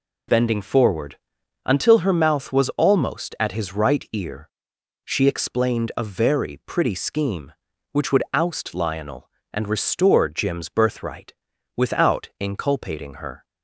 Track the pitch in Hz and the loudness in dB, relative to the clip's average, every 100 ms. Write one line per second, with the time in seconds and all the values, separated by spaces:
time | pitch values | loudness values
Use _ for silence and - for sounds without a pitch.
0 | _ _ _ 117 117 107 - 135 120 80 | _ _ _ 2 4 0 2 4 4 2
1 | 73 - _ _ _ _ - 139 233 226 | -8 -14 _ _ _ _ 0 2 6 6
2 | 180 175 160 147 - 135 131 - 165 202 | 4 2 2 0 0 0 0 2 2 4
3 | 98 - - - 107 101 95 101 110 143 | 0 -4 -12 -4 -4 -2 -6 0 2 2
4 | - 107 85 69 76 _ _ _ _ _ | -2 -6 -6 -8 -16 _ _ _ _ _
5 | - - 135 - - 123 127 120 113 - | -8 2 2 2 -6 -2 0 0 -2 -4
6 | 110 98 120 147 82 71 - - 147 95 | -6 0 0 2 -4 -8 -6 -2 0 -2
7 | - 151 143 87 69 _ _ _ _ 143 | -6 -2 -2 -4 -10 _ _ _ _ -4
8 | 143 131 - 139 175 - - 90 82 80 | 2 0 2 0 0 -4 -8 -4 -2 -4
9 | 73 67 _ _ _ - 104 107 - - | -8 -12 _ _ _ -6 -4 -4 -4 0
10 | 190 139 80 78 98 85 82 - 110 - | 4 4 2 -2 -4 -4 -4 0 0 0
11 | 78 - - _ _ _ _ - 123 - | -10 -12 -20 _ _ _ _ -4 -2 2
12 | 156 78 - _ 98 98 143 139 - 78 | 0 0 -6 _ -6 -4 -2 -2 -4 -8
13 | 71 69 76 65 _ _ | -8 -10 -12 -12 _ _